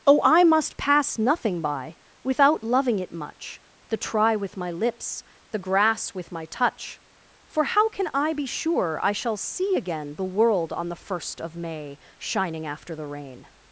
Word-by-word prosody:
Oh 285 Hz, +1 st, +9 dB
I 340 Hz, +3 st, +8 dB
must 315 Hz, -3 st, +4 dB
pass 285 Hz, -3 st, +3 dB
nothing 220 Hz, -, +1 dB
by 150 Hz, +1 st, -4 dB, 0.3 s
Without 275 Hz, +1 st, +4 dB
loving 245 Hz, 0 st, +2 dB
it 185 Hz, -1 st, -5 dB
much, 155 Hz, -3 st, -10 dB, 0.3 s
The 220 Hz, -, -1 dB
try 220 Hz, +1 st, +2 dB
with 200 Hz, -2 st, -5 dB
my 180 Hz, -1 st, -4 dB
lips, 230 Hz, +7 st, -3 dB, 0.3 s
The 215 Hz, -, -3 dB
grass 200 Hz, +4 st, +2 dB
with 180 Hz, -2 st, -8 dB
my 165 Hz, -2 st, -7 dB
touch; 235 Hz, +10 st, -2 dB, 0.5 s
For 305 Hz, 0 st, 0 dB
how 420 Hz, +8 st, +4 dB
can 390 Hz, -4 st, -3 dB
I 295 Hz, +3 st, +1 dB
be 295 Hz, -3 st, -3 dB
sure 245 Hz, -, -1 dB
I 200 Hz, -, +4 dB
shall 220 Hz, +2 st, -2 dB
see 375 Hz, -, -1 dB
again 155 Hz, -, -3 dB
The 190 Hz, -, -5 dB
world 190 Hz, -3 st, +2 dB
on 170 Hz, -, -4 dB
the 175 Hz, 0 st, -8 dB
first 180 Hz, -4 st, -6 dB
of 165 Hz, 0 st, -8 dB
May 155 Hz, -4 st, -8 dB, 0.2 s
Shining 170 Hz, -7 st, -2 dB
after 150 Hz, +3 st, -8 dB
the 155 Hz, -2 st, -8 dB
rain? 145 Hz, -3 st, -12 dB
200 Hz, 180 wpm, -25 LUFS, 165-265 Hz, 0.5 s, Oh